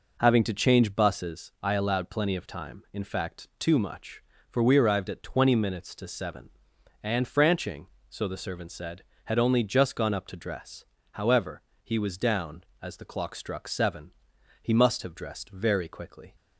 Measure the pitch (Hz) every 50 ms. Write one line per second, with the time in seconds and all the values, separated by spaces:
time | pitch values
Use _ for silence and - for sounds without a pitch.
0 | _ _ _ _ - 120 117 117 107 - 101 - - 127 127 123 120 104 101 -
1 | 107 104 - - 90 85 80 - - - _ _ - 98 104 101 98 101 98 92
2 | 90 _ - 110 104 101 95 90 87 - - 95 80 69 - 101 - _ - 101
3 | 98 - - 98 82 85 _ - - _ _ _ - 165 160 131 98 82 - -
4 | - - - - _ _ _ _ _ _ - 120 117 120 135 143 120 107 101 101
5 | 95 101 92 - - - - 131 131 131 127 113 107 98 92 87 - - - -
6 | 95 87 - - 95 87 78 71 55 50 _ _ _ _ _ _ _ _ _ _
7 | - 107 117 120 127 - - 151 147 160 180 - - 104 78 71 87 - - _
8 | _ _ - - 107 95 92 90 - 101 92 87 87 80 - - 90 85 87 87
9 | - _ _ _ _ - 110 117 117 127 127 123 117 101 - 131 135 - - -
10 | 113 110 104 95 - - - 85 - 87 78 62 - - - - _ _ _ _
11 | _ _ _ - 104 117 127 120 92 78 76 - _ _ _ _ _ - 113 113
12 | 104 101 90 92 - 117 110 98 85 76 76 85 _ _ _ _ - 90 - -
13 | 90 - - 101 87 85 - - - - 85 71 _ - - - 117 104 85 78
14 | 76 90 _ _ _ _ _ _ _ _ _ _ _ - 113 113 123 123 - -
15 | - 90 80 - 87 71 - - - - 95 95 101 110 104 95 87 82 - -
16 | 87 - - - - - _ _ _ _ _